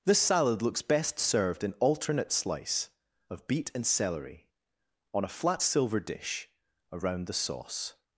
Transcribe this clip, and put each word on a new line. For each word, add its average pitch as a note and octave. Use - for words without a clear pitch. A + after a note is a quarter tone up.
This G3
salad B2+
looks A#2
best D3+
served F#2
in G2
alternate D3+
slice -
of F2+
beet C#3+
and A#2+
celery, D#2+
on G2+
a G2
flat F3+
silver A#2
dish, -
around F2+
the G2
sauce. -